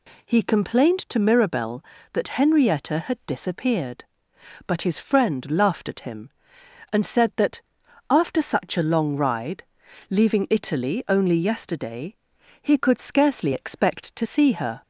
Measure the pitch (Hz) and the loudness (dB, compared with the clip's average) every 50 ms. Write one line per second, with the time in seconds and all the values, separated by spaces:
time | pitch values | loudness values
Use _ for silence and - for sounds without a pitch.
0 | _ - - - _ _ 233 233 - - 220 208 196 - - 247 277 339 359 381 | _ -20 -20 -20 _ _ 0 0 2 2 0 0 0 2 2 4 4 4 2 0
1 | - _ - 226 202 208 233 247 220 175 - 123 113 113 120 131 _ - - - | -4 _ -2 0 2 4 4 4 2 2 0 -4 -4 -4 -6 -10 _ -18 -20 -20
2 | - _ - 170 - - - - 277 302 320 311 269 214 160 143 - - 151 160 | -20 _ -6 -6 -6 -4 -2 2 2 4 4 4 4 4 2 0 -2 -4 -4 -4
3 | 170 - 247 _ _ - - - - 185 180 - - 254 240 185 139 123 127 - | -2 -4 -6 _ _ -8 -8 -4 -4 -6 -6 -2 -2 0 0 0 -2 -6 -8 -12
4 | - _ _ _ _ _ _ _ - - - - - - 175 165 - 185 160 - | -16 _ _ _ _ _ _ _ -20 -20 -20 -18 -4 -4 -4 -2 -2 -4 -4 -4
5 | - - - 269 254 202 147 131 - 139 151 180 208 202 - - - - - - | -4 2 2 2 2 2 -2 -4 -4 -2 0 2 2 2 0 -2 -10 -12 -12 -10
6 | - 131 110 107 110 - _ _ _ _ _ - - - - - - _ - 208 | -10 -10 -10 -10 -14 -16 _ _ _ _ _ -20 -20 -20 -20 -20 -10 _ -2 -2
7 | 208 - - 247 233 226 _ - 208 - - - _ _ _ _ _ _ _ - | -2 0 2 2 2 2 _ 0 0 0 -2 -10 _ _ _ _ _ _ _ -20
8 | _ _ 277 311 349 - - 330 285 - - - - - - 180 156 156 165 160 | _ _ 2 2 2 2 0 -2 -2 0 -2 -4 -2 -2 -2 -2 0 2 2 0
9 | 156 147 143 139 147 131 120 113 113 139 196 - _ _ _ _ _ - - - | 0 0 -2 0 0 -2 -2 -4 -6 -8 -10 -10 _ _ _ _ _ -20 -20 -20
10 | - _ 196 196 226 214 - 202 196 - 220 214 - - 165 135 120 131 165 254 | -10 _ 0 2 2 4 2 0 0 0 0 -2 0 -2 -4 -2 -2 -2 -4 -4
11 | - - 196 196 190 180 170 165 165 202 226 - - - 175 143 - 113 117 120 | -2 0 0 2 2 2 2 2 0 -2 -4 -4 -6 -8 -8 -8 -8 -10 -8 -10
12 | 139 196 - _ _ _ _ _ _ _ _ _ _ - 294 262 - 262 240 - | -12 -12 -14 _ _ _ _ _ _ _ _ _ _ 0 0 2 4 2 0 0
13 | - - - 277 285 294 254 - - 147 131 - _ - - _ 214 180 - - | -2 -2 2 2 2 2 0 0 -2 -2 -2 -2 _ -12 -4 _ 0 0 0 -4
14 | - - _ - 233 - - - 294 277 202 - 151 117 113 - _ | -14 -12 _ -6 -6 -2 2 4 4 4 2 0 -4 -6 -6 -8 _